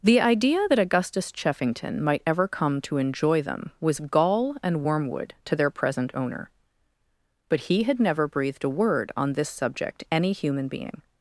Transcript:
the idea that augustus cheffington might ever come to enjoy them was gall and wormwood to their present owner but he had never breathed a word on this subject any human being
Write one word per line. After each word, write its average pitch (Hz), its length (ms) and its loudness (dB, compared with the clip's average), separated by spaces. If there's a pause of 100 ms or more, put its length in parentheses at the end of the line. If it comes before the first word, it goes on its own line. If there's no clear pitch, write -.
the 233 160 6
idea 254 500 4
that 269 100 4
augustus 185 500 0
cheffington - 680 -2
might 151 260 0
ever 170 220 2
come 143 340 0
to - 140 -6
enjoy 143 460 0
them - 300 -8 (100)
was 160 180 0
gall 190 640 2
and 165 220 -2
wormwood 147 500 -2 (120)
to - 120 -2
their 143 140 2
present 131 420 -2
owner - 380 -6 (960)
but 160 120 2
he 202 240 2
had 254 140 0
never 160 280 2
breathed 135 360 -2
a 139 60 0
word 147 480 0
on 139 160 0
this 131 160 -2
subject - 600 -6
any 175 220 2
human 139 360 -2
being - 320 -10 (200)